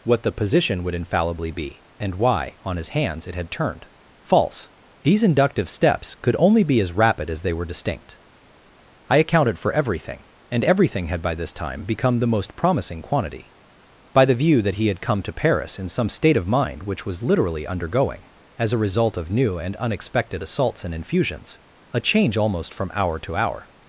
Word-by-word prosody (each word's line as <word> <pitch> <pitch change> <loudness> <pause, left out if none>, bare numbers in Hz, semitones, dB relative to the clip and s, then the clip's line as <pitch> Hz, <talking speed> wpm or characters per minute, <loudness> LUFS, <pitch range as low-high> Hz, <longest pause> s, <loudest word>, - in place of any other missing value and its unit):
What 115 0 +2
the - - 0
"position" 105 - +1
would 90 0 -4
infallibly 85 -1 -3
be, 80 -4 -10
and 100 -3 -5
why, 120 +6 0
on 90 -2 -5
his 80 - 0
hands, 90 - -3
it 90 - -9
had 90 -2 -7
turned - - -4 0.4
"false", - - +2 0.3
these 195 +10 +4
inductive 140 - +3
steps - - +3
could 120 - 0
only 205 +6 +6
be 135 -8 +3
as 90 -4 -2
rapid 110 -2 +2
as 80 -1 -5
they 90 - -1
were 85 +1 -5
distinct. 85 - -4 0.9
I - - +6
accounted - - +3
for - - -2
everything, - - -3 0.3
and 120 -1 0
"everything" 170 - +2
had 90 +1 -4
by 85 0 -2
this 85 0 -2
time - - -8
become 120 +2 0
the 120 -1 +1
most 105 -4 -2
promising 80 -2 0
quantity, - - -4 0.6
by 135 - +9
the 130 -2 +2
view 150 -6 +5
that 100 -2 -2
he 110 +1 +1
had 95 -4 -3
come 100 -2 -1
to - - -8
Paris - - +1
in 95 -2 -6
some 120 +2 +2
state 155 +8 +4
of 90 - -5
mind 125 -4 -1
which 100 -1 -6
was 95 -4 -6
literally 80 -3 0
undergoing, 85 -3 -3 0.3
as 115 -1 +1
a 120 - +2
result 110 0 +1
of 85 -1 -7
new 110 -4 +1
and 90 +4 -7
unexpected 110 -6 -2
assaults - - +1
and 85 - -7
infusions, 170 - -2 0.3
a - - 0
change 215 - +3
almost 105 -6 -1
from - - -6
hour - - -1
to - - -8
hour. - - -3
100 Hz, 195 wpm, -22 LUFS, 85-125 Hz, 0.9 s, by